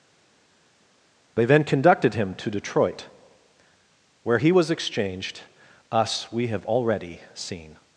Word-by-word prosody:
They 115 +1 +2
then 150 +3 +6
conducted 150 - +4
him 100 -5 -3
to 115 - -6
Detroit, 100 -2 -2 1.2
where 120 +1 +2
he 155 +7 +4
was 175 -2 +4
exchanged 95 - -4 0.5
us 115 0 -1
we 120 +2 -2
have 100 -5 -6
already 110 -8 -2
seen. 80 -1 -11
115 Hz, 115 wpm, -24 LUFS, 100-145 Hz, 1.2 s, then